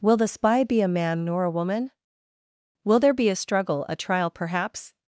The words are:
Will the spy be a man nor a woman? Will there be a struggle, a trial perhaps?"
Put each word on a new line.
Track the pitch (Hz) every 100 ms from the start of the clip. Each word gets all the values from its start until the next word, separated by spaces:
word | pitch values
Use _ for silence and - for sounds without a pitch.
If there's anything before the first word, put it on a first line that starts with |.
Will | 202 226
the | 220
spy | - 214 240
be | 262 226
a | 190
man | 175 170 165
nor | 170 175
a | 180
woman? | 165 175 214 262 _ _ _ _ _ _ _ _ _
Will | 202 226
there | 277
be | 262 220
a |
struggle, | 185 - 196 190 143 -
a |
trial | 160 - 185 170
perhaps?" | - 165 175 202 - - _ _